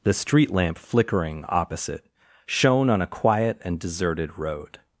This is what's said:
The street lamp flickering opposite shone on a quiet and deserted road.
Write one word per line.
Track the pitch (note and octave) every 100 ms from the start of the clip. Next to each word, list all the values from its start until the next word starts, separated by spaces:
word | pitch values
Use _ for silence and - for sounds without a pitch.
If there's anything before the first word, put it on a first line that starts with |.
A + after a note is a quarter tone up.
The | G2+
street | G2+ - D3 D3+
lamp | F#2 F2 E2
flickering | - A#2 A2+ G2+ D#2+ D#2 C#2+
opposite | F2 E2 D#2+ - D2 _ _ _ _ -
shone | - C3+ B2+ C3+
on | G#2
a | F2
quiet | - A2+ G#2+ A2+ G#2+
and | F2+ E2+
deserted | F2 E2+ F2+ D#2+ D#2 -
road. | D#2 D2+ - - _ _